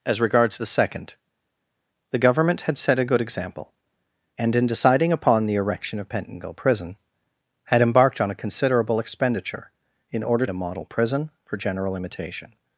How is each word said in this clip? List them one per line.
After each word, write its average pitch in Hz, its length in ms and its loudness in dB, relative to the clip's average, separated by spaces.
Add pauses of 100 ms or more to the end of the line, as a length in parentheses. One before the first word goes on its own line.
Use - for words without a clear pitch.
As 110 160 -2
regards 117 380 2
the 117 80 -6
second, - 500 -2 (960)
the 123 80 0
Government 147 440 4
had 147 160 -2
set 127 200 2
a 127 60 0
good 123 160 0
example, 95 520 -8 (680)
and 117 160 0
in 120 100 4
deciding 135 480 4
upon 113 320 2
the 107 100 0
erection 101 440 -2
of 98 100 -10
Pentonville 87 460 -8
prison 101 420 0 (720)
had - 160 4
embarked 123 400 4
on 101 100 2
a 98 40 -4
considerable 117 680 0
expenditure - 720 -4 (400)
in 110 100 -4
order 120 260 0
a 92 40 -6
model 90 320 -6
prison 135 440 -2 (160)
for - 120 -8
general 95 380 -4
imitation. 90 600 -10 (220)